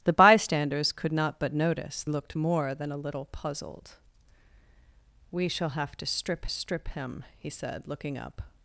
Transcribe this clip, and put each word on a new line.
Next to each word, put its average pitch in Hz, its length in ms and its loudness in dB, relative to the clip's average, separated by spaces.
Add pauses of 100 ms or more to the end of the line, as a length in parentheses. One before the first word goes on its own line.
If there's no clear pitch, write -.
The 170 100 4
bystanders 151 760 6
could 156 220 -2
not 156 260 0
but 139 140 -2
notice 151 520 -2
looked 151 320 -4
more 156 400 0
than 147 160 -6
a 143 60 -6
little 143 280 -6
puzzled. - 720 -10 (1300)
"We 180 160 0
shall 160 220 -2
have 143 280 -4
to 160 80 -10
strip - 420 -4
strip - 400 -6
him," - 380 -8 (120)
he 147 120 -10
said, - 360 -8
looking 143 320 -6
up. 120 220 -10 (240)